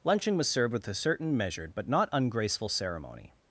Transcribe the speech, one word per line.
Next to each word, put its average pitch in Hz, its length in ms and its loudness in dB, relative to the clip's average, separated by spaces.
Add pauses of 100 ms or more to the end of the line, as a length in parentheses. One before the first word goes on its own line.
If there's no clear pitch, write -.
Luncheon 208 320 2
was 160 140 2
served 120 240 2
with 120 140 -2
a 98 80 -4
certain 160 420 0
measured 87 380 -2
but 101 120 -4
not 143 240 2
ungraceful 113 580 0
ceremony. 71 640 -6 (160)